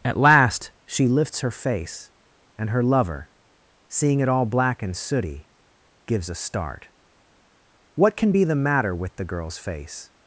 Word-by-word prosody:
At 120 Hz, -, -2 dB
last 140 Hz, -4 st, +6 dB
she 135 Hz, -, +1 dB
lifts 145 Hz, +6 st, 0 dB
her 125 Hz, -3 st, -2 dB
face, -, -, -6 dB, 0.5 s
and 110 Hz, 0 st, -5 dB
her 125 Hz, +1 st, +1 dB
lover, 120 Hz, -, 0 dB, 0.6 s
seeing 145 Hz, -2 st, +1 dB
it 130 Hz, -1 st, +1 dB
all 130 Hz, 0 st, +2 dB
black 125 Hz, +2 st, 0 dB
and 95 Hz, -4 st, -6 dB
sooty, 75 Hz, -3 st, -5 dB, 0.6 s
gives 105 Hz, -7 st, -3 dB
a 85 Hz, -, -8 dB
start. -, -, -7 dB, 1.1 s
What 205 Hz, +5 st, +4 dB
can 215 Hz, -3 st, +2 dB
be 195 Hz, 0 st, +4 dB
the 160 Hz, -3 st, 0 dB
matter 140 Hz, -8 st, +1 dB
with 90 Hz, +1 st, -8 dB
the 95 Hz, -, -7 dB
girl's 85 Hz, -2 st, -8 dB
face? 80 Hz, -7 st, -11 dB
125 Hz, 160 wpm, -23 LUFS, 90-140 Hz, 1.1 s, last